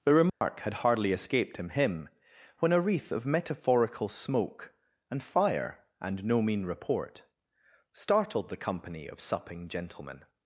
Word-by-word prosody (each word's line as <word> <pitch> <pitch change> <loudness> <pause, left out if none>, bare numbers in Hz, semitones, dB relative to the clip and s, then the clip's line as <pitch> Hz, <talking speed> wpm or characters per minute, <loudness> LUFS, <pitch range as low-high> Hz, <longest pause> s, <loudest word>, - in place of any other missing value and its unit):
The 145 - +7
remark 165 +4 +3
had 105 +1 -4
hardly 115 -5 +4
escaped 95 - +1
him 85 - -7
him 90 - 0 0.5
when 165 0 +3
a 175 0 +6
wreath 185 -4 0
of 115 +5 -3
metaphorical 140 -7 +2
smoke, - - -2 0.4
and - - -3
fire, - - 0
and 95 +1 -5
no 115 +2 +3
mean 105 -3 0
report, 90 -1 -4 0.7
startled - - +1
the - - -7
company 85 -4 -6
of - - -13
supping 85 0 -3
gentlemen. 85 +1 -9
110 Hz, 145 wpm, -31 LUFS, 90-145 Hz, 0.7 s, The